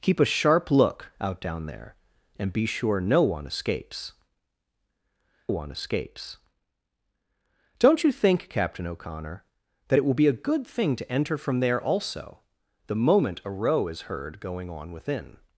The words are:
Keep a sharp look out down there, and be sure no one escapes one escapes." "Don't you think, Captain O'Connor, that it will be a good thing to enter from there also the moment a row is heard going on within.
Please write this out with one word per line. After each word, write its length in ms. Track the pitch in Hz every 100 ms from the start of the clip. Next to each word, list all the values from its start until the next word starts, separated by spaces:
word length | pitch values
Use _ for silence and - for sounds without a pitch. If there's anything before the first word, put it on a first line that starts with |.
Keep 180 | - 175
a 60 |
sharp 460 | 143 - 151 160 -
look 400 | 139 110 - - _
out 180 | 98 92
down 280 | 90 82 78
there, 280 | 55 55 _ _ _ _ -
and 140 | 98
be 140 | 110
sure 340 | 110 - 113 98
no 220 | 92 151
one 240 | 131 78
escapes 680 | 71 - - 78 - - - _ _ _ _ _ _ _ _ _ _ _ _ _ -
one 240 | 90 73
escapes." 680 | - - 101 - - - - _ _ _ _ _ _ _ _ _ _ _ _ _ _
"Don't 260 | 247 320
you 80 | 302
think, 360 | - 196 180 -
Captain 380 | - 87 - 85
O'Connor, 580 | 85 - 78 78 87 _ _ _ _ _
that 120 | 139
it 80 | 139
will 80 |
be 140 | 127 151
a 60 |
good 320 | 131 - 311 240
thing 300 | - 190 120
to 160 | -
enter 260 | 127 147 151
from 220 | - 127
there 220 | 127 123
also 580 | - 196 - - - - _ _ _ _ _
the 80 | 110
moment 460 | 123 202 120 90 101
a 60 |
row 360 | 98 117 156 90
is 140 | 82
heard 380 | - 82 73 98
going 300 | 95 90 90
on 220 | 78 78
within. 460 | 82 - 135 65 - _